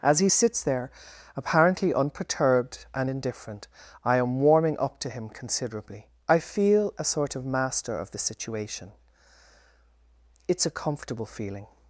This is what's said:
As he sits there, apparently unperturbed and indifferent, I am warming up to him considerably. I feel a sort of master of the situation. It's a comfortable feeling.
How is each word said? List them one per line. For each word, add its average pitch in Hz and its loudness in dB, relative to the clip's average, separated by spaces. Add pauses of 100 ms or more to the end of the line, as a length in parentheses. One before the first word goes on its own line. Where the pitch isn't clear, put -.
As 151 4
he 190 4
sits - 2
there, 127 -2 (440)
apparently 170 2
unperturbed 135 0
and 131 -2
indifferent, 123 -8 (360)
I 123 4
am 127 0
warming 156 6
up - -4
to 135 -8
him 110 -10
considerably. 107 -10 (180)
I 165 6
feel 202 2
a 160 -6
sort 143 -2
of 131 -8
master 131 -2
of 92 -8
the 101 -10
situation. 107 -8 (1600)
It's 175 0
a 156 -4
comfortable 131 -6
feeling. 101 -10 (220)